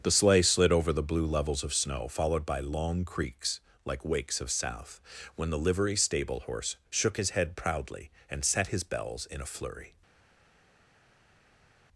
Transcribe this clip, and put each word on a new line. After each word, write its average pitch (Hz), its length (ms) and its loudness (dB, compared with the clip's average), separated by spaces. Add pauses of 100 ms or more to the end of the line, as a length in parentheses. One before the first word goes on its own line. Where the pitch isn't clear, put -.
The 90 80 2
sleigh 98 300 8
slid 87 300 6
over 85 200 4
the 76 120 2
blue 80 240 0
levels 76 360 0
of 73 120 -4
snow 65 320 -2
followed 78 400 0
by 69 160 -2
long 80 420 -2
creaks - 560 -4 (240)
like 69 220 -6
wakes 76 340 -2
of 65 100 -6
south, - 520 -6 (340)
when 82 140 -2
the 80 80 0
livery 92 380 2
stable 65 460 0
horse - 360 -6 (120)
shook - 280 0
his 98 160 -2
head 87 240 0
proudly 73 560 -6 (180)
and 71 140 -6
set - 240 2
his 95 160 -2
bells 57 420 -6
in 73 140 -10
a 64 60 -8
flurry. - 500 -10 (2000)